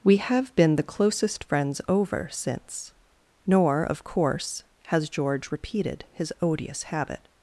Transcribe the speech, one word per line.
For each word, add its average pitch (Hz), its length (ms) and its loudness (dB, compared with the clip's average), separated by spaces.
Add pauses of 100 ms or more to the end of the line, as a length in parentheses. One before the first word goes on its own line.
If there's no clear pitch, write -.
We 202 140 8
have 254 380 -2
been 160 200 6
the 151 80 2
closest - 600 0
friends 143 440 -2
over 185 440 0
since, - 640 -8 (540)
nor, 165 360 4
of - 200 -4
course, - 600 -2 (240)
has 156 220 0
George 139 440 -4
repeated 147 600 -6
his - 300 -8
odious 156 420 -2
habit. - 460 -6 (140)